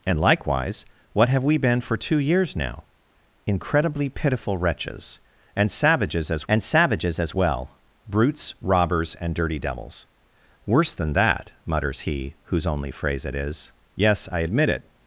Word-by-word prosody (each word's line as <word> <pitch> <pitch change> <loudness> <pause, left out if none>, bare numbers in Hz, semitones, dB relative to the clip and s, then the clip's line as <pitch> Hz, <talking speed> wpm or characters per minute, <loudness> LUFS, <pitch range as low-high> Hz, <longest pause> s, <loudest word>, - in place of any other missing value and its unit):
"And 90 -4 +1
likewise, 65 -4 +2 0.3
what 115 +4 +5
have 135 0 +2
we 150 +3 +4
been 125 -4 +2
for 115 -2 -2
two 155 - 0
years 165 +5 +2
now? 70 -6 -5 0.6
Incredibly 145 - 0
pitiful 130 - -2
wretches, 85 -2 -3 0.4
and 105 0 +2
savages 85 -2 +3
as 80 -2 -2
and 110 0 +3
savages 155 - +3
as 85 +1 -2
well, 80 -10 -1 0.3
brutes, 120 +9 +1
robbers, 90 -3 +1
and 85 -1 -5
dirty 80 -2 -2
devils." - - -7 0.6
"Worse 155 +9 +4
than 75 -4 -3
that!" - - +2
mutters 75 -4 -2
he 70 -3 -5
whose - - -2
only 70 -2 -3
phrase 70 0 -3
it - - -6
is. 70 +2 -4 0.2
"Yes, 105 -1 +3
I 90 -2 -2
admit 80 0 +2
it!" - - -2
90 Hz, 155 wpm, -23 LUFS, 75-125 Hz, 0.6 s, what